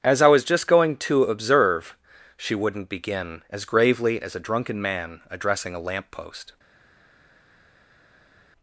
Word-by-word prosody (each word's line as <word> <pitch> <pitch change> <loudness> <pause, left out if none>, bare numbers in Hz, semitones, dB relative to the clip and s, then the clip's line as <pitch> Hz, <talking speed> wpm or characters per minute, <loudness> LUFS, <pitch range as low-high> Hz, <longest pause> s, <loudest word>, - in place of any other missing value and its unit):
"As 130 +3 +3
I 150 - +9
was 145 -3 +7
just 175 +5 0
going 165 -4 +5
to 140 -3 +2
observe," 110 +6 +1 0.4
she - - -5
wouldn't 105 -2 -5
begin, 90 -4 -8
as 100 0 -9
gravely 115 -1 +2
as - - -11
a - - -7
drunken 115 -1 -5
man 90 -4 -5
addressing 100 -3 -4
a - - -9
lamp 90 +3 -7
post. - - -15
110 Hz, 140 wpm, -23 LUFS, 95-130 Hz, 0.4 s, I